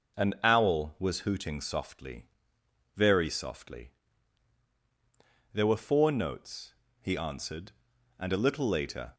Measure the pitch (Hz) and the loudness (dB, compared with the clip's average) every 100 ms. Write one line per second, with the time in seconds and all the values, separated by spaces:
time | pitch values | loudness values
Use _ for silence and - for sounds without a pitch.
0 | _ - 101 - 113 113 107 80 76 - | _ -2 -2 2 4 6 6 2 -2 -2
1 | 92 87 - 95 - 73 - 78 - - | -2 -2 -2 -2 -4 -8 -4 -6 -6 -16
2 | 67 60 - _ _ _ _ _ _ - | -14 -14 -18 _ _ _ _ _ _ 2
3 | 104 95 80 - 67 - - 60 60 _ | 6 6 2 -4 -10 -12 -16 -16 -16 _
4 | _ _ _ _ _ _ _ _ _ _ | _ _ _ _ _ _ _ _ _ _
5 | _ _ _ _ _ 107 107 110 - 143 | _ _ _ _ _ 0 2 2 2 2
6 | 156 135 80 62 - - - _ _ _ | 2 2 -2 -6 -12 -18 -18 _ _ _
7 | - 82 80 67 - 80 98 _ _ _ | -4 -4 -4 -8 -10 -12 -12 _ _ _
8 | _ _ 92 95 127 143 123 85 71 64 | _ _ -4 0 0 0 -2 -2 -2 -8
9 | 62 | -12